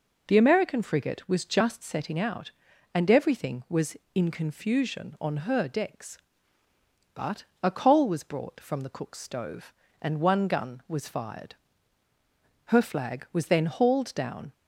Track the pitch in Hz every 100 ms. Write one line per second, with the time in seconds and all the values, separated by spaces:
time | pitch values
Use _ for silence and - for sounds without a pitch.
0 | _ _ - 202 247 359 359 254 - 151
1 | 135 - - 185 - - 143 - - 160
2 | 147 156 226 117 - _ _ _ _ 175
3 | 175 247 302 254 135 123 - 165 156 -
4 | _ 190 170 156 156 - 214 254 254 -
5 | 123 147 151 151 175 262 143 214 208 _
6 | - - _ _ _ _ _ _ _ _
7 | _ - 135 208 - _ 180 - 262 302
8 | 262 160 - 143 - - - 143 131 -
9 | 139 - - 131 95 - - _ _ _
10 | 151 151 170 196 196 180 127 123 - 156
11 | - 127 113 92 - - _ _ _ _
12 | _ _ _ _ _ _ - 233 233 151
13 | 120 127 - 175 147 165 160 - 247 269
14 | 247 - 127 151 156 _